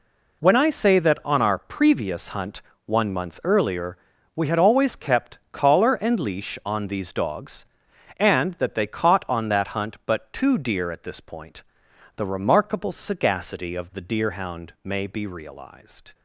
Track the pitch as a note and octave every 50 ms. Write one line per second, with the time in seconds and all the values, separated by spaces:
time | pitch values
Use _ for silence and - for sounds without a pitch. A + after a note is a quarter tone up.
0 | _ _ _ _ _ _ _ _ D3+ F3+ G#3 B3 D4 D#4+ - - - G3+ F#3+ F#3
1 | D#3+ D#3+ D3+ - - C3+ D3 C3+ A#2 G#2 G2 F2+ _ _ - - - D4+ C#4+ D#3
2 | A2 F#2+ F2 E2+ - - - G#2 F#2 F#2+ - - _ _ _ _ _ - G#2+ A2+
3 | A2 G#2 F#2+ F#2 F2+ E2+ - - - F3 G3+ G#3 D3 G#2 F#2 F2 F2 F2+ F2+ _
4 | _ _ _ _ _ _ _ D#3+ E3 C#3 E3 E3 F3 G#3 A#3+ C4 C#4 C4 - -
5 | - - B2+ A#2+ - _ - _ _ _ - - - C#3 C#3+ F3+ G#3+ B3+ B3 -
6 | - A#3 A#3+ G3+ C#3+ G#2+ F2+ F#2+ - - - - _ G2+ G#2+ G#2+ G#2 F#2 G2+ G2
7 | F#2+ - - A2 F2+ D#2 D2+ F2 C3+ - - - - _ _ _ _ _ _ _
8 | _ - - - G3+ G#3+ E3+ B2+ C#3 F#3 F3 _ C3 A#2 - A2 G#2+ G#2 - -
9 | - E3+ F#3 F#3+ - - B2+ A2+ A2 G#2+ G#2 G2+ G2 - - A2 G#2 A2 - -
10 | _ - A2 G#2+ - _ - - C4 C#4 C4 F#3 C3 B2 G#2 F#2 F2+ F2 E2+ -
11 | _ F#2 E2+ - - - - D#2+ D#2 D#2+ _ - _ _ _ _ _ _ _ _
12 | - - _ - G#2+ F#2+ G2 F#2+ G2 A2 D3 G#3 G3 - - F3 - G2 F2 -
13 | - - G3+ - - A2 G2 F2+ F2 - - F#2+ F#2 F2 F2 F2 F2 F2 - G2
14 | F2+ F2 A2+ A2 A2 G#2+ - G2+ F#2+ F2+ E2+ E2+ E2+ D#2+ - _ _ F#2+ G2 G2
15 | G2 F#2+ - A2 G#2 G2 F2+ E2+ D2+ D2 C#2 C2+ C2+ - - C2 - - - -
16 | _ - - _